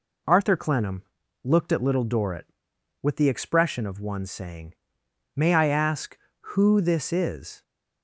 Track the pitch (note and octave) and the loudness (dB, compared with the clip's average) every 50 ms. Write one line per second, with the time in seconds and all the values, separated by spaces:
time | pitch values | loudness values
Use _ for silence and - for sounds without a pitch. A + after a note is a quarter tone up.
0 | _ _ _ _ _ - E3+ G3 - - F#3 - - - C#3+ B2 G#2+ G2 F#2+ F#2+ | _ _ _ _ _ 4 4 4 4 2 0 0 2 0 0 0 0 -2 -4 -6
1 | - _ _ _ _ _ _ _ - B2 D3+ E3+ D#3+ - E3 G#2+ A#2+ C3+ C3+ C3 | -10 _ _ _ _ _ _ _ -2 2 2 2 2 2 -2 0 0 0 0 0
2 | A#2+ A2 A#2+ A2+ G#2 G2 F2 E2 - _ _ _ _ _ _ _ _ _ _ _ | 0 0 0 0 0 -2 -4 -6 -10 _ _ _ _ _ _ _ _ _ _ _
3 | - D3 C3+ - D3+ C#3 B2 - - _ - E3 E3+ D#3 - - A2 G2+ F#2 G2 | -4 -4 0 2 2 2 2 -2 -6 _ 2 2 2 2 -2 -4 -4 -4 -6 -6
4 | G#2 G#2 G2+ G2 F#2+ F#2 - - F#2+ F2 E2+ E2 D#2+ E2 - _ _ _ _ _ | -6 -4 -4 -4 -6 -8 -8 -10 -10 -10 -10 -12 -12 -14 -16 _ _ _ _ _
5 | _ _ _ _ _ _ _ C#3 D3+ E3+ F3 E3 D#3 D3 C#3+ D3+ D#3 D#3 D#3 - | _ _ _ _ _ _ _ 0 0 2 4 2 2 2 2 0 0 -2 -2 -4
6 | - - - _ _ _ _ _ _ - - G3 G3+ G#3 G#3 G#3 F3 E3+ E3+ D#3 | -8 -14 -18 _ _ _ _ _ _ -6 0 2 4 4 4 2 2 2 0 -2
7 | - - F3 F3+ F3+ A#2+ D#2+ C#2 D#2+ - - - _ _ _ _ _ _ _ _ | -2 -2 -2 -2 -2 -2 -4 -8 -12 -16 -18 -20 _ _ _ _ _ _ _ _